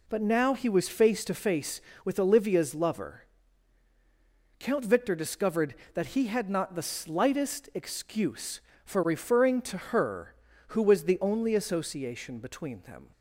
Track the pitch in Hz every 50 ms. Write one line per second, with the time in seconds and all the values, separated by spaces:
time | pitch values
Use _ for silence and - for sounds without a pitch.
0 | _ - 226 214 214 208 226 233 254 269 269 - - 240 196 185 175 - - -
1 | 226 220 208 - - - 180 - - 220 175 151 139 - - - - - - -
2 | - 190 185 - 190 185 208 233 196 214 185 170 160 135 143 151 170 165 135 -
3 | 92 71 - - - _ _ _ _ _ _ _ _ _ _ _ _ _ _ _
4 | _ _ _ _ _ _ _ _ _ _ _ _ - 233 277 294 247 190 233 247
5 | 247 - 180 156 156 - - - 202 185 156 170 156 143 - - - - - 175
6 | 165 - - 269 269 202 208 254 220 185 196 190 190 - 180 170 147 - - -
7 | - 160 156 170 214 277 269 285 285 269 - - - - _ 185 - - - -
8 | - - - 214 208 147 - - - - - - _ _ - _ _ - - 196
9 | 165 165 160 - - - 240 240 254 262 254 254 226 - - 180 - - - 220
10 | 156 110 98 87 85 - - _ _ _ _ - _ - - 220 220 202 208 175
11 | 156 170 185 - 190 196 208 226 226 226 220 208 190 - 180 165 151 - - 147
12 | 131 120 123 - - - 127 117 110 127 - - 170 143 120 95 - - - 62
13 | - - _ _